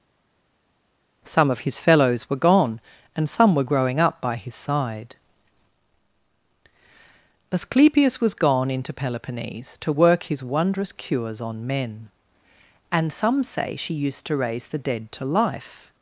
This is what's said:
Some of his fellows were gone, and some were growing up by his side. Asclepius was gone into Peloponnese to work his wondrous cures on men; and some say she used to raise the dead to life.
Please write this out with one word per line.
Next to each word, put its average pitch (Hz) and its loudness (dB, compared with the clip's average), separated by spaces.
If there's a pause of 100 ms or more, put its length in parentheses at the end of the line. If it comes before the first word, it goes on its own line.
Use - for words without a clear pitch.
(1200)
Some 147 0
of 127 -4
his - -6
fellows 135 2
were 143 -2
gone, 139 2 (340)
and 156 -2
some 214 4
were 139 2
growing 131 0
up 165 0
by 120 -4
his 117 -12
side. 117 -4 (2250)
Asclepius 277 4
was 226 2
gone 135 2
into 131 -4
Peloponnese 120 -6
to 160 -2
work 170 6
his 147 -4
wondrous 175 -2
cures 113 -4
on 113 -6
men; 113 -6 (840)
and 160 0
some 254 0
say - -4
she - -6
used 143 -4
to 156 0
raise 120 -2
the 151 -6
dead 117 -4
to - -8
life. 156 -4 (100)